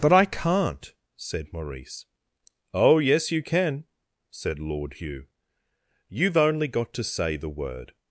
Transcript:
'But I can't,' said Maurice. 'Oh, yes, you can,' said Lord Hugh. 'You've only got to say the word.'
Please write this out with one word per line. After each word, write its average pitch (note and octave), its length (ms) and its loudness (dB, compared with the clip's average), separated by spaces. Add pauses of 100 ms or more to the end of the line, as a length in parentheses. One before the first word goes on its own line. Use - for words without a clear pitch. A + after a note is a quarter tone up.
'But D3+ 100 6
I F#3 140 8
can't,' E3+ 680 -2 (220)
said - 380 -8
Maurice. C#2+ 520 -10 (680)
'Oh, B2 240 6
yes, D3+ 340 2
you D#3+ 120 -2
can,' D#3+ 420 -2 (460)
said D#2 260 -6
Lord D2+ 380 -6
Hugh. C#2 320 -10 (840)
'You've E3 280 0
only D#3 300 2
got A#2 260 -2
to A#2+ 100 -4
say E2 340 -2
the D2+ 180 -6
word.' B1+ 380 -8 (160)